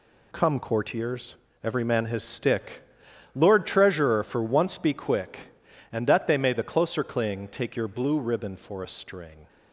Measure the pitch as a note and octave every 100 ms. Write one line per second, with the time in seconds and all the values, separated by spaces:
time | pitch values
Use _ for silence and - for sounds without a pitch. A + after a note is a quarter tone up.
0 | _ _ _ - E3 C3+ - A2 - A#2
1 | A#2 B2 - - _ _ A2+ B2 A#2 A#2
2 | A2+ A#2 - - C#3 G#2+ - - - _
3 | - - - C3 E3 G#3 - G3 G3 D#3
4 | C#3 A2 G#2 A#2+ A2 C3+ F#3 - D#3+ C3+
5 | - A2+ F#2 - - _ _ - - A2+
6 | A#2+ F3 - C#3+ C3+ A#2+ - E3 E3+ -
7 | - C3 A2 G2 G2+ - A#2 - A2 G2
8 | C3+ D3+ A#2 A2+ G#2+ F#2 - G2 F#2 -
9 | - F#2 E2 D#2 D2+ _ _